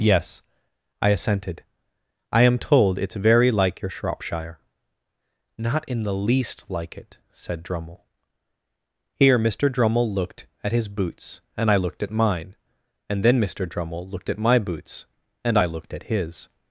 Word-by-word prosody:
"Yes," 105 Hz, -5 st, +2 dB, 0.6 s
I 100 Hz, -, +3 dB
assented. 100 Hz, -2 st, -1 dB, 0.7 s
"I 115 Hz, -, +5 dB
am 125 Hz, 0 st, +7 dB
told 110 Hz, -9 st, +4 dB
it's 95 Hz, -, -4 dB
very 115 Hz, +4 st, +5 dB
like 95 Hz, -4 st, +1 dB
your 95 Hz, -, -5 dB
Shropshire." 85 Hz, -2 st, -6 dB, 1.0 s
"Not 135 Hz, +8 st, -1 dB
in 115 Hz, -4 st, -3 dB
the 100 Hz, -1 st, -2 dB
least 115 Hz, +5 st, -1 dB
like 85 Hz, -3 st, -6 dB
it," -, -, -17 dB
said 85 Hz, -1 st, -8 dB
Drummle. 85 Hz, -2 st, -8 dB, 1.1 s
Here 135 Hz, -3 st, +7 dB
Mister 115 Hz, +5 st, +1 dB
Drummle 120 Hz, -4 st, +1 dB
looked 95 Hz, -2 st, -5 dB, 0.2 s
at 105 Hz, -, -2 dB
his 115 Hz, -2 st, +1 dB
boots 100 Hz, -4 st, -6 dB, 0.2 s
and 110 Hz, 0 st, 0 dB
I 105 Hz, -, +6 dB
looked 90 Hz, +2 st, -3 dB
at 100 Hz, -, -8 dB
mine, 100 Hz, -5 st, 0 dB, 0.5 s
and 100 Hz, +1 st, -2 dB
then 120 Hz, +1 st, +6 dB
Mister 95 Hz, -2 st, -2 dB
Drummle 85 Hz, +1 st, -6 dB
looked 95 Hz, -1 st, -9 dB
at -, -, -2 dB
my 120 Hz, +3 st, +5 dB
boots, 90 Hz, -7 st, -8 dB, 0.4 s
and 115 Hz, -3 st, +3 dB
I 105 Hz, -, +6 dB
looked 80 Hz, -2 st, -7 dB
at -, -, -7 dB
his. 85 Hz, -6 st, -3 dB
100 Hz, 160 wpm, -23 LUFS, 90-115 Hz, 1.1 s, am